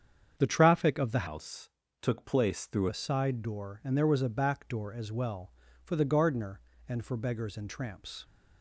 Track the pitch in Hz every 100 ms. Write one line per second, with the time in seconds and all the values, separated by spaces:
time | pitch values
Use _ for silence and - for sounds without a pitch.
0 | _ _ _ _ 135 - 160 170 160 139
1 | 123 113 90 78 - - - _ _ _
2 | - 113 - 135 107 90 - 110 92 -
3 | - 135 135 123 110 104 98 104 135 139
4 | 156 143 127 110 139 139 - 117 104 117
5 | 107 110 123 98 90 _ - - - 160
6 | 139 147 165 123 101 98 - _ - 120
7 | - 123 123 113 110 107 104 - 123 90
8 | - - - _ _ -